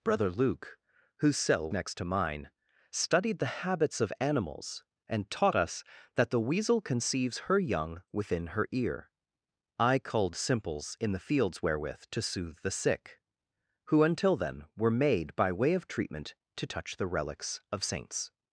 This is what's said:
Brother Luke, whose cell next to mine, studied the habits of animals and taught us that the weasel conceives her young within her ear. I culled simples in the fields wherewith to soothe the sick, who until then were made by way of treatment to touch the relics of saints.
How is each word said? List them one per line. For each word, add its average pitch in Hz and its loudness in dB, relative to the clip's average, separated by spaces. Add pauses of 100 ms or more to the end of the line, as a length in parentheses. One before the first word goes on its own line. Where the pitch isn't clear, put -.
Brother 104 2
Luke, 104 -2 (400)
whose 147 4
cell 82 0
next 92 -4
to - -6
mine, 82 -2 (420)
studied 190 0
the - -4
habits 175 0
of 110 0
animals 123 -2 (240)
and 107 -2
taught - 2
us - 0 (320)
that 123 2
the 123 2
weasel 196 2
conceives 127 -2
her 196 4
young 82 -2 (100)
within 90 -2
her 98 -2
ear. 107 -2 (680)
I 127 4
culled 98 0
simples 87 -2
in 110 0
the 95 -2
fields 120 0
wherewith 76 -2
to 113 -2
soothe 85 -6
the 95 -2
sick, - -2 (680)
who 151 6
until 170 4
then 73 -4 (120)
were 113 4
made 113 2
by 95 2
way 117 2
of 185 -2
treatment - -6 (200)
to - -6
touch - -8
the 101 -2
relics 76 -4 (100)
of 101 -4
saints. - -6 (220)